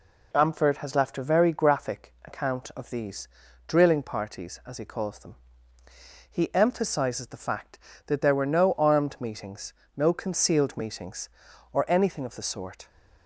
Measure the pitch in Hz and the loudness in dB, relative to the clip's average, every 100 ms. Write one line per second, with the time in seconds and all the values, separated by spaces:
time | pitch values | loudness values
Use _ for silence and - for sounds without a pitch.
0 | _ _ _ 143 156 160 151 135 143 143 | _ _ _ 2 2 4 2 2 -2 0
1 | 135 - 131 160 175 156 151 139 - 104 | 0 -4 2 4 4 4 4 4 -2 -8
2 | - _ - - 139 127 - - 127 123 | -10 _ -20 -6 -4 -4 -8 -14 -8 -6
3 | 107 - - - - - - 165 175 151 | -6 -10 -14 -20 -20 -20 0 4 6 4
4 | - 120 107 - 87 - - 123 107 120 | -2 -6 -6 -8 -12 -12 -14 -12 -10 -6
5 | 107 - - - _ _ _ _ - - | -6 -8 -20 -20 _ _ _ _ -20 -20
6 | - - - - 170 185 233 - 226 - | -20 -20 -10 -4 0 2 2 0 -6 -2
7 | 131 123 123 - - 107 - - - - | -2 -4 -12 -10 -6 -6 -8 -20 -20 -20
8 | - 147 147 139 139 160 190 - 151 151 | -4 0 2 2 2 2 2 4 4 4
9 | 143 - 120 107 98 101 - _ _ - | 2 -6 -10 -8 -12 -14 -16 _ _ 0
10 | 156 175 190 175 - 156 139 - 110 - | 0 0 -4 -2 2 2 2 -2 -8 -8
11 | 90 - - _ - - _ 139 - 180 | -12 -12 -16 _ -20 -20 _ -2 2 2
12 | 196 - 127 - - 110 92 - - _ | 2 -2 -8 -8 -8 -8 -10 -12 -20 _
13 | _ _ | _ _